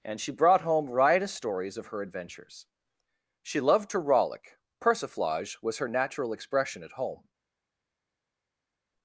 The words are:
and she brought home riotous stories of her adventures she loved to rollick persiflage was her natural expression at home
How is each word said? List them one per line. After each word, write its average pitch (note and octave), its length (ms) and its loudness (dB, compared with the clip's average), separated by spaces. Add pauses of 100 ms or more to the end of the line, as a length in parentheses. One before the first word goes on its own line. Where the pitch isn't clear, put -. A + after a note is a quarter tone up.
and G#2+ 160 -8
she - 120 -6
brought E3+ 300 6
home D#3 280 0
riotous D3+ 440 4
stories F#2+ 440 -4
of A2 100 -10
her G#2 140 -8
adventures - 680 -12 (760)
she - 180 -4
loved F3+ 320 2
to G3+ 80 -2
rollick A#2 580 0 (220)
persiflage G2+ 840 0
was A2 160 -2
her C#3 100 -4
natural B2+ 460 -2
expression G#2+ 500 -4
at A2+ 100 -18
home G#2 340 -8 (1800)